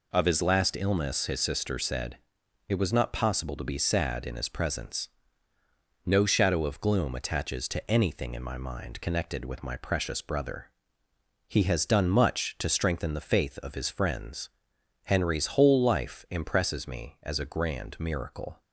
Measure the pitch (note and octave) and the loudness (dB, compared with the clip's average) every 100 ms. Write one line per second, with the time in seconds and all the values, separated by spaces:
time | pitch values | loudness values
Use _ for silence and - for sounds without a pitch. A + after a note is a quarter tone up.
0 | _ F2+ F2 D#2+ F2 F#2+ F#2 - G2 F#2+ | _ 2 2 2 4 4 4 0 0 2
1 | C#2+ - - C#2 - C#2+ - B1+ - C2 | 0 -2 -4 -2 -2 -2 -4 -4 -2 -4
2 | A#1+ - _ _ _ _ - F#2 F#2 A#2 | -4 -10 _ _ _ _ -4 0 2 2
3 | - - A2 G2 D2+ C#2+ C#2 C#2 - G#2 | 0 2 0 2 -4 -4 -4 -2 2 2
4 | C#2+ A#1+ A#1+ A#1 - - D#2+ B1 G#1+ - | 2 -2 -6 -6 -6 -2 -2 -2 -8 -10
5 | - _ _ _ _ _ _ _ _ _ | -10 _ _ _ _ _ _ _ _ _
6 | - F#2+ G#2 - F#2+ F2 D2+ - G#2 G#2 | 2 4 4 4 4 4 0 0 0 2
7 | D2 B1 - D2+ - C2 - - - A#2 | 0 -4 -4 -4 -2 -6 -4 -6 0 2
8 | F#2 - B1 A#1+ B1+ B1+ C2 A#1 A#1 - | 2 -2 -8 -6 -8 -6 -6 -8 -10 -6
9 | - E2+ - C2+ B1+ B1+ C2 B1 - D#2 | -2 -2 -2 -6 -6 -8 -8 -8 -4 -4
10 | - - - D2 - - - _ _ _ | -4 -8 -4 -4 -4 -8 -14 _ _ _
11 | _ _ _ _ _ A2+ F#2 E2+ - G#2+ | _ _ _ _ _ 2 4 2 4 4
12 | F2+ G#2 A2 - - - D#2+ - F#2+ E2+ | 6 4 4 2 -6 -4 -2 0 0 0
13 | D#2+ D2 - G#2+ C#2+ - C#2 D#2+ E2 - | -2 -4 0 2 2 -6 -8 -6 -6 0
14 | F#2 A#1 G#1+ - - _ _ _ _ _ | 0 0 -8 -12 -14 _ _ _ _ _
15 | - F#2+ E2+ D#2 - - C#3+ C3+ B2 F2 | 2 2 4 0 0 6 6 8 4 2
16 | A#1 - - F2 D2+ F#2+ F2 C#2+ - B1 | -2 -10 -6 -6 0 0 0 -4 -6 -10
17 | A1+ - - D2 C#2+ D#2+ E2 C2+ G#1 - | -10 -12 -8 -6 -4 -2 -2 -2 -8 -6
18 | E2 D2 - - - - _ | -4 -2 -4 -8 -10 -12 _